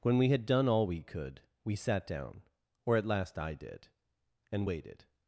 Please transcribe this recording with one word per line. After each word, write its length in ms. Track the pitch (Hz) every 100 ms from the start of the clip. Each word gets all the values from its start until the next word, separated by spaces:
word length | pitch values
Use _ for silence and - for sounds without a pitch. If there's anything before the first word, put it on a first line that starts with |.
When 140 | 120 123
we 120 | 131
had 180 | 135 110
done 200 | 131 131
all 200 | 110 104
we 160 | 85
could, 400 | - 87 67 67 _ _
we 120 | 110
sat 320 | 104 - 98 -
down, 340 | 78 62 50 _ _ _ _ -
or 100 | 113
at 80 |
last 320 | 107 104 92 -
I 160 | 78
did, 360 | 76 62 50 - _ _ _ _ _ _
and 160 | 104
waited. 440 | 98 82 - - _ _